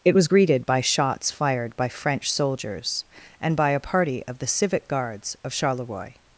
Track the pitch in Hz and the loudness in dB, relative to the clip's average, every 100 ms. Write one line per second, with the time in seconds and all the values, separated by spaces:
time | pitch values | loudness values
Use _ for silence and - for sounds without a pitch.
0 | 185 180 156 196 185 127 123 131 123 - | 6 6 6 6 6 4 2 0 2 0
1 | 135 - - - 143 127 117 - 127 - | 0 -2 -6 -2 0 0 -4 -4 -4 -2
2 | 147 135 - - 139 135 - 95 - - | -2 -2 -2 -2 -2 -2 -6 -6 -6 -6
3 | - - - - 160 156 147 143 - 185 | -8 -20 -20 -6 -2 2 2 0 0 0
4 | 170 127 - 127 123 - 202 185 - 139 | 0 -2 -8 -8 -4 -2 0 -2 -2 -4
5 | 123 104 - - 135 - 147 127 120 98 | -4 -8 -12 -10 -8 -2 -2 -2 -6 -10
6 | 104 - _ | -12 -16 _